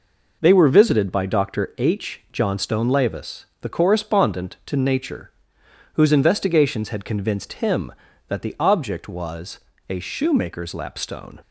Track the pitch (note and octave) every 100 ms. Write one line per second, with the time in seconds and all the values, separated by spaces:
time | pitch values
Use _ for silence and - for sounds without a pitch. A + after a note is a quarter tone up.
0 | _ _ _ _ D#3+ F#3+ D3+ D3 A3+ A#2
1 | G2 G2 F#2+ G2+ F#2+ - G2 - C3 G3+
2 | - - _ - G#2 G2 - A2 A#2+ C#3
3 | B2 D#2+ - - _ _ A#2+ - F3 G#3+
4 | - G3+ C3 F#2 F2+ - - C#3 C3+ C3
5 | - - - _ _ _ _ _ _ -
6 | D#3 D3 C#3 G3 F#3 D#3+ C#3+ G#2+ G#2+ G#2+
7 | - G#2 G2+ G2+ - - A3 A#2+ C2+ -
8 | _ _ _ G2+ A2 - D#3+ G3+ A#2 F2
9 | - F2 E2+ E2 F2+ - _ _ - F#2
10 | - - D#4+ C#4+ F2 F2+ E2+ F2 D2 -
11 | - D2 G1+ - _